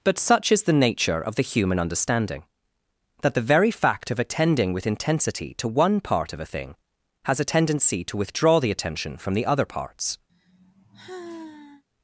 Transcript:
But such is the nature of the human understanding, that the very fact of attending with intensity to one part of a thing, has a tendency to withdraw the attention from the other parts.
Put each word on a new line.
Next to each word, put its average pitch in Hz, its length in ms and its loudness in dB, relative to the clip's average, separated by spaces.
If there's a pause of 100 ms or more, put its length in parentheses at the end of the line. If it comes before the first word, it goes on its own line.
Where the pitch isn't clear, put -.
But 190 160 2
such - 320 2
is 208 120 4
the 151 180 4
nature 95 400 0
of 107 140 -6
the 135 120 0
human 92 320 2
understanding, 85 640 -2 (760)
that - 140 0
the 117 140 -2
very 175 240 4
fact - 400 -2
of 113 80 -2
attending 123 520 2
with 92 160 -2
intensity 107 680 -2
to - 120 -6
one 165 320 2
part 85 320 -2
of 76 80 -10
a 78 60 -6
thing, 69 320 -8 (480)
has 131 160 0
a 143 60 0
tendency 151 600 0
to - 120 -8
withdraw 160 440 2
the 123 100 0
attention 80 460 -4
from - 180 -4
the 110 120 0
other 135 200 0
parts. - 520 -8 (1900)